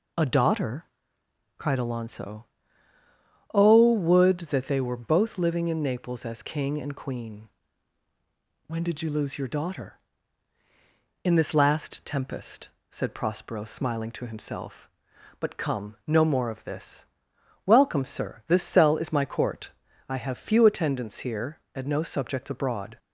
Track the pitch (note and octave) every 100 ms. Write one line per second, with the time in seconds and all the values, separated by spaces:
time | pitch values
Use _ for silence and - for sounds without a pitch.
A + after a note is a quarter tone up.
0 | _ - C#3+ C3 B2+ A3+ B2 C3+ _ _
1 | _ _ _ _ _ _ D3+ C3 A#2+ A#2
2 | A#2 - G#2 G#2+ - _ _ _ _ _
3 | _ _ _ _ _ G#3 G#3 A3+ A#3 A3+
4 | E3 F3+ F#3 F3 E3 C3+ - C#3 B2 B2
5 | A#2 D#3+ A3 - E3+ E3+ E3+ D#3+ C#3+ B2
6 | - B2 A#2 A2+ - D3+ C#3 D3 D3 C3+
7 | - B2 A2+ G#2+ A2 _ _ _ _ _
8 | _ _ _ _ _ _ - E3 E3+ D3+
9 | D#3+ D3 C#3+ - C3 D3 E3+ F#3 G2+ _
10 | _ _ _ _ _ _ _ _ _ _
11 | _ _ F3 E3+ D#3 D3+ C#3+ D#3 - -
12 | - C#3+ C3 - - - - _ _ -
13 | A#2+ - A2 G#2+ - A2 G#2+ - C3 A2+
14 | A2+ - A#2 A2+ - G2+ G#2 - - _
15 | _ _ - _ D#3+ - - A2+ G#2 G#2+
16 | - D#3+ D#3+ C3+ A#2+ A2 - G2 - -
17 | _ _ _ _ _ _ - A#3 C#4 D3+
18 | C3 - G2+ - - F3+ - F#3 D3+ D#3+
19 | D#3+ D3 C#3 - A#2+ - - _ _ _
20 | - C3 B2 B2+ - A3 A3 - D#3 B2+
21 | A2+ - B2+ G#2+ B2+ D#3 _ C3+ C3 D3
22 | E3 D#3 B2 C3 - C#3 C3+ A2 G2+ A2+
23 | _